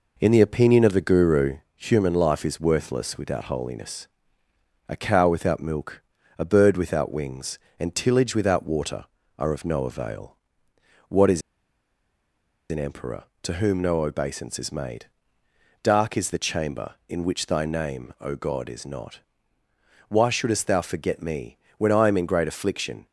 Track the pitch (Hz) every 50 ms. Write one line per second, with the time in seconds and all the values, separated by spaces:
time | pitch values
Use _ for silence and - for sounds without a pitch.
0 | _ _ _ _ - 104 117 113 104 - - - 120 120 120 120 113 107 92 95
1 | 82 - 95 90 87 82 78 71 69 69 67 - _ _ _ _ - - 117 107
2 | 98 90 85 87 85 78 73 - - 80 - - 78 82 80 76 - - 65 60
3 | 57 - - - 69 - 69 57 - - 71 64 62 62 62 53 52 - - -
4 | - _ _ _ _ _ _ _ _ _ _ _ _ _ _ _ _ - 76 -
5 | - - 107 92 90 87 85 82 - 92 80 - - 80 78 76 - - - -
6 | _ _ _ _ _ _ _ - 82 82 104 101 101 104 92 90 87 - 82 78
7 | 67 - - 76 73 67 65 65 64 - - - _ _ _ _ 85 85 - -
8 | - 127 123 127 131 113 - 110 95 101 90 - - 78 78 76 69 - - 50
9 | - _ _ _ _ _ _ - 69 78 76 71 - 85 80 71 65 64 60 64
10 | 60 55 53 50 50 - _ _ _ _ _ _ _ _ _ _ _ _ _ _
11 | _ _ - 95 98 98 92 78 - _ _ _ _ _ _ _ _ _ _ _
12 | _ _ _ _ _ _ _ _ _ _ _ _ _ _ 80 78 73 71 - -
13 | - 62 57 50 - _ _ _ - - 87 85 107 104 98 92 90 87 85 82
14 | 78 76 71 - 71 69 - - - 58 - - 60 - - 76 69 62 58 57
15 | - _ _ _ _ _ _ _ _ _ _ _ _ _ _ _ - 113 104 107
16 | 107 107 - 117 92 - - 82 - - - 85 78 76 67 57 50 - - _
17 | _ _ - 87 85 90 - - - - 87 78 78 78 80 80 80 73 67 62
18 | 62 65 71 _ - 69 71 69 - 78 69 65 60 60 60 - - 67 69 65
19 | 53 - - - _ _ _ _ _ _ _ _ _ _ _ _ _ _ _ _
20 | _ _ 104 107 113 123 120 - - 117 107 - - - 98 90 82 - - 80
21 | - 95 - - 85 82 78 69 60 57 _ _ _ _ _ _ 104 110 107 107
22 | 110 107 101 95 87 87 92 85 82 76 - - - 98 90 - - - 57 53
23 | - _